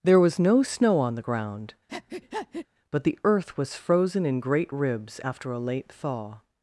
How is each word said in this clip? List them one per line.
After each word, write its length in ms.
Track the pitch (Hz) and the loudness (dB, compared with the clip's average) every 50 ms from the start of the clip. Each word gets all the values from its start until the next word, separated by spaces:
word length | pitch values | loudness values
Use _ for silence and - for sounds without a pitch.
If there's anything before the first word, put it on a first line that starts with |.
| - | 6
There 160 | 180 185 185 | 6 6 8
was 200 | 175 170 - - | 6 6 4 4
no 240 | 175 185 226 262 269 | 4 6 6 4 4
snow 340 | - - - 247 220 196 | 2 0 2 4 4 4
on 160 | 156 127 120 117 | 4 2 0 -2
the 80 | 117 | -4
ground, 540 | 113 - 120 113 107 107 101 104 110 104 - _ _ _ - - _ _ 339 359 _ _ - 427 - _ - 339 - _ _ _ _ _ | -4 -2 -2 -2 -2 -4 -6 -10 -12 -14 -16 _ _ _ -16 -16 _ _ -14 -14 _ _ -10 -10 -10 _ -12 -12 -12 _ _ _ _ _
but 140 | - 147 - | -6 -2 -2
the 160 | 165 - _ - | -2 -4 _ 0
earth 360 | 208 214 202 170 - - - | 2 2 2 -2 -6 -6 -6
was 160 | 139 - - | -6 -6 -6
frozen 500 | - - - 175 180 185 190 175 202 175 | -12 -2 0 2 2 2 0 0 -2 0
in 160 | 143 131 127 | 0 -2 -2
great 320 | 123 127 143 151 175 - | -2 0 0 0 -2 -4
ribs 500 | 139 143 143 131 120 110 107 107 - - | -4 -2 -2 -2 -2 -4 -6 -12 -16 -10
after 280 | - 131 127 - - 131 | -8 -8 -8 -8 -8 -8
a 80 | 123 120 | -6 -6
late 320 | 120 123 127 131 - - | -4 -4 -4 -6 -8 -12
thaw. 500 | - - - 147 131 117 107 104 107 107 _ _ _ _ | -16 -8 -6 -6 -6 -6 -8 -12 -16 -18 _ _ _ _